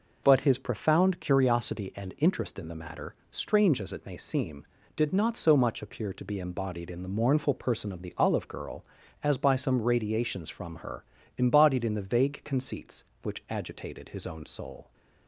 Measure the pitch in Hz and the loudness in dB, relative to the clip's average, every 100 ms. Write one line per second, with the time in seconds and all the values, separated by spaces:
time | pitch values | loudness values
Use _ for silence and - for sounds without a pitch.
0 | _ _ - 135 143 123 - 107 - 160 | _ _ 4 6 4 2 0 -2 2 4
1 | 190 180 - 135 127 120 - 110 95 - | 4 0 2 4 4 2 0 -4 -6 -6
2 | 98 - 170 - 104 - 80 80 82 - | -10 2 2 2 -6 -6 -8 -8 -8 -10
3 | 76 - _ - - 208 208 135 92 90 | -12 -12 _ -8 0 4 4 2 -2 -8
4 | 98 87 - 151 92 71 - _ _ - | -8 -8 -4 -2 -4 -8 -16 _ _ -2
5 | 151 190 226 220 - 147 120 - 104 - | 0 2 0 2 4 6 4 0 -12 -6
6 | 104 - 101 101 90 90 95 87 85 87 | -6 -6 -6 -4 -4 -4 -4 -6 -8 -8
7 | 92 101 120 147 - 127 - 117 107 90 | -4 0 2 2 0 -2 -2 -2 -4 -8
8 | 90 - 170 135 - 71 71 67 _ - | -8 0 2 0 -4 -10 -8 -10 _ -20
9 | - _ 147 139 139 131 - 127 110 120 | -20 _ -2 2 2 2 2 2 2 0
10 | 107 110 120 98 80 - 85 80 - 62 | 0 -2 -2 -4 -8 -8 -10 -8 -10 -10
11 | _ _ _ - 123 147 151 131 113 107 | _ _ _ 0 4 6 6 4 0 -2
12 | 98 120 139 143 - 135 - 92 - - | 0 2 2 -2 -4 -2 0 -4 -8 -14
13 | _ _ 107 101 - 110 90 - 82 71 | _ _ -6 -6 -6 -6 -6 -10 -10 -10
14 | 67 98 92 80 73 - 67 67 - _ | -10 -6 -4 -6 -8 -8 -8 -12 -16 _
15 | _ _ | _ _